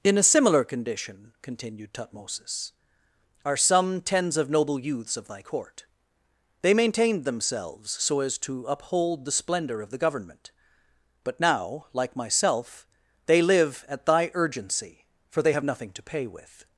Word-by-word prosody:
"In 200 +1 +5
a 200 - +3
similar 220 - +8
condition," 115 -4 -8
continued 110 -4 -12
Tutmosis, - - -8 0.7
"are 140 -1 -1
some 185 +2 +5
tens 180 -3 0
of 155 -3 0
noble 150 -2 +1
youths 130 -5 -4
of - - -12
thy - - -14
court. - - -10 0.7
They 185 +3 +5
maintained 225 - +2
themselves 110 -4 -4
so 145 -2 +2
as 135 -1 -2
to 130 -3 -7
uphold 170 +1 -3
the 145 - -5
splendor 150 -12 -1
of 105 0 -13
the 130 - -9
government; 135 - -4 0.7
but 125 - -7
now, 160 -2 0
like 125 -1 -3
myself, 115 -4 0 0.4
they 165 +1 +6
live 170 -7 +3
at 140 -3 -10
thy 165 +1 +4
urgency, 135 - -3 0.2
for 155 - -1
they 155 -1 +5
have 150 -1 -1
nothing 120 -7 -5
to - - -13
pay - - -6
with." - - -19
145 Hz, 155 wpm, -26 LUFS, 125-170 Hz, 0.7 s, similar